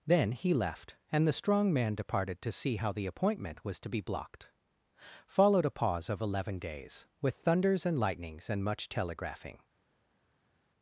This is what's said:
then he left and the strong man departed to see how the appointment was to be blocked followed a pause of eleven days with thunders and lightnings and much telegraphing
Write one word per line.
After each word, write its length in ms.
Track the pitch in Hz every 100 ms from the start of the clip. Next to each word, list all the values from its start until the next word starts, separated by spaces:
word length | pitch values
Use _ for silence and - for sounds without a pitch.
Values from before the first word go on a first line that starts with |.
then 260 | - 170 104
he 220 | 123 180
left 420 | 147 90 - - - _
and 160 | 151 160
the 60 |
strong 400 | 139 - 202 208
man 220 | 139 110
departed 460 | 104 - 107 95 90
to 100 | 117
see 260 | - 139 107
how 140 | 107
the 140 | 98
appointment 580 | 95 - 190 220 92 76
was 160 | 104 92
to 100 | 101
be 120 | 107
blocked 500 | 98 82 76 - - _ _ _ _ _ - - _
followed 380 | - 202 196
a 60 | 147
pause 380 | - 107 85 80
of 120 | 95
eleven 380 | 107 98 92 95
days 460 | 85 73 - - - _
with 140 | 135
thunders 500 | - - 175 190 190
and 120 | 180 156
lightnings 520 | 104 82 82 78 -
and 140 | 101
much 260 | 98 104 -
telegraphing 760 | - 90 85 82 71 67 - _ _ _ _ _ _ _ _ _ _ _ _